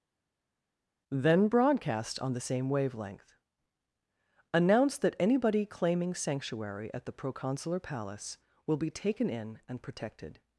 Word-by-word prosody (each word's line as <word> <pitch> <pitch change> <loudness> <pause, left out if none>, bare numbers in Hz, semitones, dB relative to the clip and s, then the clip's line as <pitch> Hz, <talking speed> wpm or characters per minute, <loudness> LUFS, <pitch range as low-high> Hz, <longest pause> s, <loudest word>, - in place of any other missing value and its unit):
Then 160 +9 +5
broadcast 240 - +2
on 130 0 -3
the 120 - -5
same 130 +1 -3
wavelength; 120 -8 -4 1.2
announce 220 +12 +5
that 185 - +1
anybody 215 +1 +3
claiming 175 -1 -1
sanctuary 110 -10 -5
at 125 - -9
the - - -8
Proconsular 140 +6 -5
Palace 105 - -9 0.3
will 155 0 +2
be 160 +1 -2
taken 210 +6 -2
in 110 - -7
and 125 -1 -10
protected. - - -12
145 Hz, 120 wpm, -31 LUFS, 125-195 Hz, 1.2 s, Then